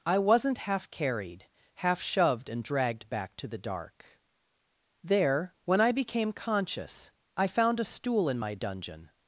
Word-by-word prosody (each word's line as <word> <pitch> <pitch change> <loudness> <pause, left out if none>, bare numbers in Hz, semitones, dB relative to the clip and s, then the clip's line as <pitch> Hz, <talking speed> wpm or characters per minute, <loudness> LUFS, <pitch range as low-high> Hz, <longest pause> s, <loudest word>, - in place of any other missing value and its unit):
I 175 +3 +4
wasn't 235 +6 +4
half 195 -1 -3
carried, 100 - -4 0.3
half 180 0 +1
shoved 135 - +2
and 115 +1 -5
dragged 115 -4 -1
back 95 -4 -5
to - - -7
the - - -8
dark. - - -10 0.8
There, 175 -3 +2
when 185 +3 +5
I 230 +2 +6
became 235 -4 -1
conscious, 200 -4 -3 0.3
I 190 - +3
found 230 +4 +3
a 230 - 0
stool 215 - 0
in 125 -2 -1
my 105 -3 -4
dungeon. 90 -5 -8
180 Hz, 155 wpm, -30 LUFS, -, 0.8 s, I